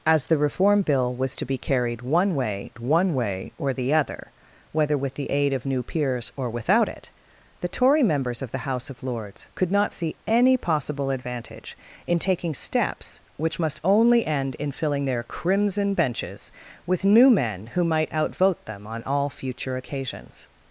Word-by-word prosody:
As 160 Hz, -3 st, +5 dB
the 160 Hz, -, +3 dB
Reform 190 Hz, +8 st, +3 dB
Bill 130 Hz, -8 st, +1 dB
was 130 Hz, +2 st, +1 dB
to -, -, -3 dB
be 135 Hz, 0 st, -3 dB
carried 120 Hz, -3 st, -1 dB
one 170 Hz, +9 st, +2 dB
way 105 Hz, -9 st, -3 dB
one 165 Hz, +9 st, +2 dB
way 100 Hz, -9 st, -3 dB
or 140 Hz, -4 st, -1 dB
the 130 Hz, +3 st, -1 dB
other, 155 Hz, -2 st, -1 dB, 0.4 s
whether 150 Hz, -1 st, +1 dB
with 135 Hz, -1 st, -3 dB
the 140 Hz, -, -5 dB
aid 140 Hz, 0 st, +1 dB
of 130 Hz, -, -3 dB
new 130 Hz, -2 st, -1 dB
peers 130 Hz, -5 st, -2 dB
or 130 Hz, -3 st, -3 dB
without 120 Hz, 0 st, +2 dB
it, -, -, -10 dB, 0.5 s
the 175 Hz, -, -2 dB
Tory 270 Hz, -, +3 dB
members 135 Hz, -, +1 dB
of 130 Hz, -, -5 dB
the 130 Hz, +1 st, -5 dB
House 130 Hz, +1 st, 0 dB
of 130 Hz, -1 st, -11 dB
Lords 115 Hz, -6 st, -4 dB
could 185 Hz, -2 st, -1 dB
not 205 Hz, +1 st, +2 dB
see 165 Hz, -3 st, 0 dB
any 250 Hz, +3 st, +4 dB
possible 150 Hz, -, -1 dB
advantage 125 Hz, -2 st, -7 dB, 0.3 s
in 175 Hz, -, +2 dB
taking 175 Hz, -2 st, 0 dB
steps 140 Hz, -, +1 dB, 0.2 s
which 160 Hz, +3 st, -2 dB
must 155 Hz, -2 st, +2 dB
only 230 Hz, +5 st, +5 dB
end 135 Hz, -4 st, -1 dB
in 145 Hz, 0 st, -4 dB
filling 145 Hz, -1 st, -1 dB
their 125 Hz, -3 st, -1 dB
crimson 200 Hz, -, 0 dB
benches 155 Hz, -10 st, -2 dB, 0.3 s
with 180 Hz, +1 st, -1 dB
new 230 Hz, +7 st, +8 dB
men 110 Hz, -, +1 dB
who 180 Hz, -, +2 dB
might 160 Hz, -2 st, 0 dB
outvote 180 Hz, +4 st, +1 dB
them 105 Hz, -2 st, -9 dB
on 115 Hz, +2 st, -7 dB
all 140 Hz, +1 st, 0 dB
future 130 Hz, 0 st, -5 dB
occasions. 130 Hz, -, -6 dB
140 Hz, 180 wpm, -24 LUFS, 125-175 Hz, 0.5 s, new